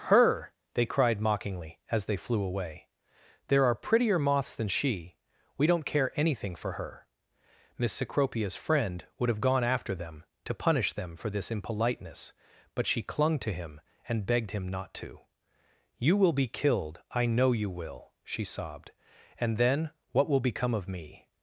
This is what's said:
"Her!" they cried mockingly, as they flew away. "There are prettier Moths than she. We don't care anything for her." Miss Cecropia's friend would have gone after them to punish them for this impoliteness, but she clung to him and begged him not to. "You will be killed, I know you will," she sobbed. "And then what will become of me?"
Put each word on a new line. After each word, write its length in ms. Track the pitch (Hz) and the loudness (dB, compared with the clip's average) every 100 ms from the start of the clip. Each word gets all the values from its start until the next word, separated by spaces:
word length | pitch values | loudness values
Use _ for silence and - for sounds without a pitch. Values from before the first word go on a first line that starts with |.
"Her!" 480 | - 214 220 95 - _ _ | 6 6 8 2 -6 _ _
they 140 | - 117 | -2 0
cried 340 | - 120 107 | 4 2 4
mockingly, 580 | 110 104 104 90 80 - _ | 2 0 -2 -6 -8 -14 _
as 140 | 113 | -2
they 120 | - 101 | 0 -4
flew 240 | - 113 | 0 -2
away. 480 | 95 95 87 78 _ _ _ _ - _ - | 0 -2 -6 -10 _ _ _ _ -20 _ 0
"There 140 | 139 | 4
are 120 | 131 | 4
prettier 420 | 117 - 233 233 180 | 2 2 2 4 2
Moths 380 | 143 143 - | 4 2 0
than 120 | - 107 | -2 -2
she. 500 | - 139 95 82 _ _ _ _ - | 0 0 -2 -6 _ _ _ _ 0
We 100 | 151 | 2
don't 180 | 175 | 2
care 260 | - 147 135 | 0 0 0
anything 400 | - 160 131 95 | 2 0 0 -4
for 160 | 85 98 | -6 -6
her." 320 | 90 80 - _ _ _ _ _ _ _ - | -6 -8 -10 _ _ _ _ _ _ _ -4
Miss 160 | 120 | 0
Cecropia's 640 | - - - 135 120 101 | 0 0 0 0 0 -2
friend 500 | - - 156 104 90 - _ | -4 0 0 0 -4 -10 _
would 100 | 117 | 0
have 120 | 107 | 2
gone 220 | 127 131 | 2 2
after 300 | 120 127 - | 0 -2 -2
them 300 | 90 82 78 - _ | -6 -6 -10 -18 _
to 100 | - | -8
punish 380 | 110 - 151 104 | -2 0 2 0
them 220 | - 87 | -2 -8
for 140 | 85 107 | -6 -4
this 220 | 98 - | -2 -2
impoliteness, 840 | 107 - 107 117 123 85 73 - _ _ - _ | -2 -4 0 0 -2 -8 -4 -4 _ _ -20 _
but 140 | - - | -4 -2
she 160 | - | -2
clung 340 | - - 151 156 | -2 0 0 0
to 140 | - | -2
him 260 | 87 82 76 _ _ - | -4 -8 -12 _ _ -2
and 180 | 117 | -2
begged 260 | 98 120 110 | 2 0 0
him 180 | 104 92 | -4 -4
not 260 | 92 92 | -6 -6
to. 240 | - 67 - _ _ _ _ _ _ _ _ | -10 -10 -12 _ _ _ _ _ _ _ _
"You 180 | 127 | 0
will 180 | 202 185 | 4 2
be 140 | 139 131 | 2 -2
killed, 540 | - 147 113 78 78 _ | 0 0 0 -2 -10 _
I 140 | 123 | -2
know 260 | 120 117 131 | 2 2 2
you 180 | 117 101 | 2 -2
will," 440 | 87 80 65 - _ | -4 -8 -10 -16 _
she 220 | - - | -10 -4
sobbed. 480 | 104 - 82 76 - _ _ - - - | -2 -2 -4 -10 -16 _ _ -20 -20 -4
"And 200 | 117 110 | -2 2
then 340 | 123 143 160 _ _ | 2 2 -2 _ _
what 160 | 123 151 | 0 2
will 100 | 139 | 2
become 360 | 123 - 123 | 2 0 0
of 120 | 113 90 | 0 -2
me?" 400 | 92 78 - _ _ | -8 -10 -16 _ _